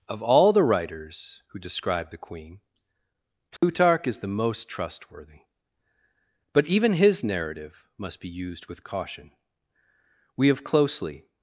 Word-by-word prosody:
Of 105 Hz, +1 st, -9 dB
all 125 Hz, -, +7 dB
the 210 Hz, -1 st, +5 dB
writers 80 Hz, -1 st, -3 dB
who -, -, -15 dB
describe -, -, -3 dB
the -, -, -16 dB
Queen, 85 Hz, +3 st, -16 dB, 0.9 s
Plutarch 170 Hz, -2 st, +2 dB
is 120 Hz, -, -3 dB
the 100 Hz, -, -9 dB
most 115 Hz, +3 st, -3 dB
trustworthy, 75 Hz, 0 st, -10 dB, 1.1 s
but 145 Hz, 0 st, +4 dB
even 210 Hz, +6 st, +3 dB
his 200 Hz, +2 st, +4 dB
narrative 80 Hz, -7 st, -6 dB
must -, -, -9 dB
be 90 Hz, -, -11 dB
used 90 Hz, -1 st, -10 dB
with -, -, -15 dB
caution. -, -, -9 dB, 1.0 s
We 135 Hz, +2 st, +3 dB
have 140 Hz, 0 st, +2 dB
closely 145 Hz, -, 0 dB
115 Hz, 130 wpm, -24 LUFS, -, 1.1 s, all